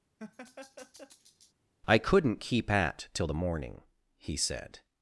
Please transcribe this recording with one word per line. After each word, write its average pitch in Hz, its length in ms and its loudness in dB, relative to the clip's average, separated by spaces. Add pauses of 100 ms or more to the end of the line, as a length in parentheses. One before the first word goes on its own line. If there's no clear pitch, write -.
(1900)
I 110 120 8
couldn't 143 400 4
keep - 320 -2
at 98 420 0
till 87 140 -2
the 80 80 -2
morning,' 78 500 -4 (340)
he 76 200 -6
said. - 460 -6 (200)